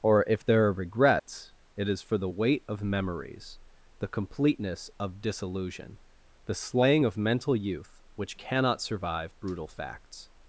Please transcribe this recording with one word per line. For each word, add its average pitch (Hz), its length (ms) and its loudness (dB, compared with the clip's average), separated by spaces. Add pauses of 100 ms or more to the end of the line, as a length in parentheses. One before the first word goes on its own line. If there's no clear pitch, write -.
Or, 107 240 6
if 110 160 2
there 110 220 6
are 101 80 4
regrets, 98 760 0 (260)
it 101 100 -2
is 98 140 -2
for - 160 -2
the 95 120 -2
weight 110 420 0
of 104 140 -6
memories, 95 760 -4 (400)
the 104 80 -4
completeness 104 920 -2
of 98 240 -6
disillusion, 95 760 -6 (460)
the - 100 -4
slaying 135 500 4
of 107 140 2
mental 117 400 2
youth 98 460 -4 (120)
which - 220 -6
cannot 131 460 0
survive 82 580 -4
brutal 90 260 -6
facts. - 640 -14 (180)